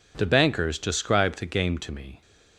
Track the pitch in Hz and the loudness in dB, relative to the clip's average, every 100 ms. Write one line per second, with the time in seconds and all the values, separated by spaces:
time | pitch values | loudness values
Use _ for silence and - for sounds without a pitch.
0 | _ - 95 127 151 107 80 78 - - | _ -4 2 4 4 2 -2 -2 -4 -6
1 | - 107 95 - 87 98 90 82 - 69 | 2 2 2 0 -4 -2 0 -2 -6 -12
2 | 69 69 _ _ _ | -12 -18 _ _ _